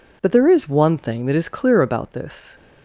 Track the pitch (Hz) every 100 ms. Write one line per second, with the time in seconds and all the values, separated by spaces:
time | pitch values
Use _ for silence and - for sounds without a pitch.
0 | _ _ 190 240 285 349 - 143 156 160
1 | - 117 123 151 165 - 254 226 127 117
2 | - - - - - - _ _